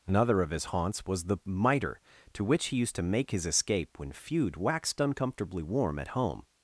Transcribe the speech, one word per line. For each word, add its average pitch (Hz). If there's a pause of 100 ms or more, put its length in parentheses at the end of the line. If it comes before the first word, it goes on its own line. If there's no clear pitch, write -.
Another 101
of 82
his 80
haunts -
was 92
the 95
Mitre, 98 (340)
to -
which 135
he 135
used 120
to 92
make 104
his 87
escape 85
when 71
feud 127
waxed 147
uncomfortably 127
warm 85
at 69
home. 82 (200)